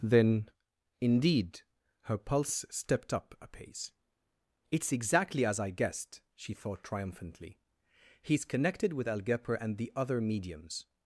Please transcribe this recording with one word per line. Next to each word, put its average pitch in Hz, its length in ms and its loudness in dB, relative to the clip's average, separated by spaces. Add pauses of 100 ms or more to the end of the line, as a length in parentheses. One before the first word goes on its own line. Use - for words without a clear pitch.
Then, 110 480 6 (500)
indeed, 123 640 4 (420)
her 110 140 -2
pulse - 520 -2
stepped - 440 -4
up - 280 -8
a - 60 -18
pace. - 440 -16 (800)
"It's - 200 0
exactly 139 540 2
as 104 140 0
I 101 100 -2
guessed!" - 520 -4 (140)
she - 180 -10
thought 98 300 -8
triumphantly. 90 760 -8 (640)
"He's 151 240 0
connected 170 480 0
with 127 140 -2
Al 107 140 -2
Gepper 117 340 0
and 110 220 -4
the 113 180 -4
other 127 260 0
mediums!" 92 640 -4 (200)